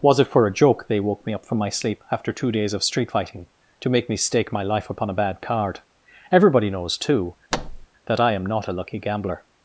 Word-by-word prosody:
"Was 140 Hz, -1 st, +7 dB
it 140 Hz, -, +6 dB
for 115 Hz, -, +5 dB
a 100 Hz, -, -3 dB
joke 145 Hz, +9 st, +4 dB
they 110 Hz, -3 st, +1 dB
woke 100 Hz, 0 st, -3 dB
me 110 Hz, -, -2 dB
up 100 Hz, -, -8 dB
from 115 Hz, -, -2 dB
my 100 Hz, -1 st, -1 dB
sleep 110 Hz, -1 st, -3 dB
after -, -, -2 dB
two 125 Hz, -, -2 dB
days 105 Hz, -2 st, -1 dB
of 100 Hz, -, -3 dB
street -, -, +1 dB
fighting -, -, -4 dB, 0.3 s
to -, -, -2 dB
make 120 Hz, -2 st, +2 dB
me 110 Hz, -, -1 dB
stake 110 Hz, +4 st, +1 dB
my 105 Hz, -2 st, -2 dB
life 105 Hz, +1 st, -2 dB
upon 110 Hz, -, -4 dB
a -, -, -3 dB
bad 95 Hz, -2 st, -2 dB
card? -, -, -3 dB, 0.5 s
Everybody 180 Hz, -, +6 dB
knows, 90 Hz, -3 st, -3 dB
too, 90 Hz, -12 st, 0 dB, 0.7 s
that -, -, 0 dB
I 120 Hz, -1 st, +5 dB
am 95 Hz, -3 st, -3 dB
not 110 Hz, 0 st, -3 dB
a -, -, -2 dB
lucky 90 Hz, +4 st, -7 dB
gambler." 100 Hz, -4 st, -5 dB
105 Hz, 235 wpm, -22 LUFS, 100-120 Hz, 0.7 s, Was